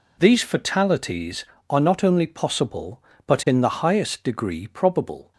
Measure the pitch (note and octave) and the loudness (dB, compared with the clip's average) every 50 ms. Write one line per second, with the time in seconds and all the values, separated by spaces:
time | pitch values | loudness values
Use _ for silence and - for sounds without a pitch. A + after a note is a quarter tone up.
0 | _ _ _ _ D#3+ G#3+ B3 A3+ - - - D#3+ - - - F#3+ G3 G3 F3 B2 | _ _ _ _ 6 6 6 4 2 -2 -4 -4 -4 -2 0 0 2 2 0 -2
1 | - - F#2 E2+ E2 E2+ F2+ - - _ _ _ _ _ C#3+ C#3+ C#3+ E3+ F#3+ - | -2 -8 -8 -8 -8 -8 -10 -12 -14 _ _ _ _ _ 0 2 4 2 2 4
2 | - F#3 F3+ F3 E3 D#3+ _ - - D3+ - - C#3 - - F#2 D#2 F2+ A2 _ | 2 2 4 2 0 -2 _ -6 -4 -4 -2 -2 -4 -4 -4 -10 -10 -10 -14 _
3 | _ _ _ _ _ - C#3+ B2+ - D3 B2+ B2+ B2 A2 - - - E3 G3 G#3+ | _ _ _ _ _ 0 0 2 2 2 2 4 2 0 0 0 0 0 0 0
4 | - - - - _ C3 A2 - A2+ G2 E2+ E2 G2 - _ - - F#3 F3+ E3 | -2 -4 -6 -6 _ -6 -4 -4 -4 -4 -4 -6 -8 -12 _ 0 0 2 2 0
5 | C3 - - - - _ _ | -4 -4 -12 -14 -16 _ _